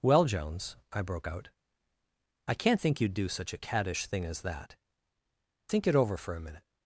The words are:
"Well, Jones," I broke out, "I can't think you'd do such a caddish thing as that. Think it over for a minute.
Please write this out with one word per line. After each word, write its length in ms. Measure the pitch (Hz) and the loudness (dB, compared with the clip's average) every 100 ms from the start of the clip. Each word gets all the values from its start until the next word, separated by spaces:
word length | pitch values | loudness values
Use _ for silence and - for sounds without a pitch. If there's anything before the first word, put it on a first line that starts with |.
"Well, 220 | 127 151 | 6 6
Jones," 520 | 151 95 76 85 - - _ | 6 0 -2 -6 -10 -14 _
I 120 | 104 | -6
broke 260 | 92 87 82 | -4 -6 -6
out, 220 | 85 - _ _ _ _ _ _ _ _ _ - | -8 -12 _ _ _ _ _ _ _ _ _ -4
"I 60 | |
can't 280 | - 226 240 | 0 2 4
think 220 | 160 143 | 2 2
you'd 140 | 107 | 2
do 160 | 98 95 | 2 -2
such 240 | - 92 | -4 -8
a 40 | - | -8
caddish 460 | - 113 95 82 | -4 -2 -2 -4
thing 220 | - 98 85 | -4 -4 -4
as 160 | 80 | -4
that. 340 | 92 82 73 - _ _ _ _ _ _ _ _ - | -6 -8 -12 -20 _ _ _ _ _ _ _ _ -2
Think 180 | 208 185 | 2 4
it 100 | 143 | 4
over 220 | 113 95 | 4 0
for 160 | - | -6
a 60 | 85 | -8
minute. 240 | 78 78 _ _ | -8 -14 _ _